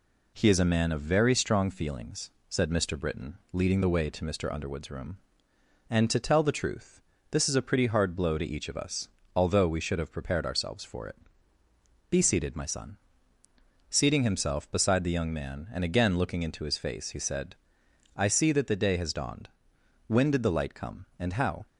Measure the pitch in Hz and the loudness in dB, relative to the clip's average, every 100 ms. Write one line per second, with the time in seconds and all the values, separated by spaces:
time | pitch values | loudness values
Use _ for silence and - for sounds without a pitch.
0 | _ _ _ - 110 92 87 85 82 78 | _ _ _ 2 4 6 4 4 2 0
1 | 73 95 117 127 - 104 95 - 78 65 | 2 4 4 2 2 2 2 -2 -6 -4
2 | 58 92 - _ _ - 82 82 - 76 | -10 -12 -14 _ _ -2 0 0 -2 -4
3 | 76 - 67 85 _ 90 92 95 95 85 | -4 -6 -10 -14 _ 0 2 4 2 2
4 | 76 - 78 - 80 73 71 69 - 69 | 0 -4 -8 -6 -6 -6 -6 -8 -10 -10
5 | 60 98 _ _ _ _ _ _ _ 113 | -10 -14 _ _ _ _ _ _ _ 2
6 | 113 120 - 151 151 - 67 - - - | 2 2 2 2 2 0 -6 -6 -14 -20
7 | _ _ _ 151 - 135 - 135 120 110 | _ _ _ -2 2 0 0 0 2 2
8 | 98 82 87 78 80 73 - - - - | 0 2 0 0 -2 -4 -6 -10 -8 -10
9 | - _ _ 90 90 101 87 80 - 85 | -12 _ _ 0 4 4 4 0 -2 -2
10 | 80 - - 87 71 - 50 - - 62 | -2 -8 -2 -2 0 -4 -6 -10 -12 -10
11 | 50 - - _ _ _ _ _ _ _ | -12 -14 -20 _ _ _ _ _ _ _
12 | _ 180 180 90 73 69 69 - 55 104 | _ 2 4 2 -2 -6 -8 -8 -10 -18
13 | _ _ _ _ _ _ _ _ _ - | _ _ _ _ _ _ _ _ _ 2
14 | 143 147 120 92 78 71 - - - 92 | 4 4 2 2 0 -2 -2 0 2 2
15 | 87 85 80 80 67 69 90 92 90 113 | 2 0 0 -4 -6 -10 -8 -4 0 4
16 | 113 87 90 90 82 - 76 - 78 53 | 4 2 0 -2 -4 -6 -6 -4 -6 -8
17 | - - - 69 69 - _ _ _ _ | -10 -8 -6 -6 -8 -16 _ _ _ _
18 | _ - 101 - 160 143 123 101 101 90 | _ -2 0 2 2 2 0 0 2 2
19 | 82 76 64 - - _ _ _ _ _ | -2 -4 -6 -10 -18 _ _ _ _ _
20 | - 110 151 139 110 80 71 - 62 - | 0 2 4 2 2 0 -4 -6 -10 -10
21 | - - 90 95 123 85 - | -18 -6 -4 -2 -4 -4 -14